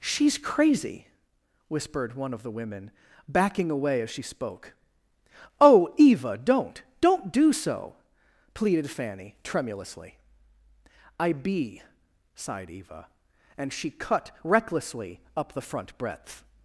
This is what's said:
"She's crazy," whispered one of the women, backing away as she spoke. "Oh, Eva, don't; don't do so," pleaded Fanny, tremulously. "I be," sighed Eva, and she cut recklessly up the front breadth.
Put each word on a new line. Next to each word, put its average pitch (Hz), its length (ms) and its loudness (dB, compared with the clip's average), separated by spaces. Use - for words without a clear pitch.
"She's - 360 2
crazy," - 680 0
whispered 135 460 -6
one 135 180 -8
of 110 100 -12
the 123 80 -10
women, 107 400 -12
backing 180 420 0
away 139 300 0
as 110 80 -6
she - 120 -10
spoke. - 520 -12
"Oh, 233 340 8
Eva, 131 420 6
don't; 139 440 0
don't 349 320 2
do 294 220 4
so," - 460 -6
pleaded 165 360 0
Fanny, 101 540 -10
tremulously. 101 720 -8
"I 170 140 0
be," 143 500 -6
sighed 95 360 -12
Eva, 87 380 -18
and 139 160 -8
she - 180 -8
cut - 400 -4
recklessly 160 760 -2
up 151 180 -6
the - 80 -8
front - 360 -10
breadth. - 460 -12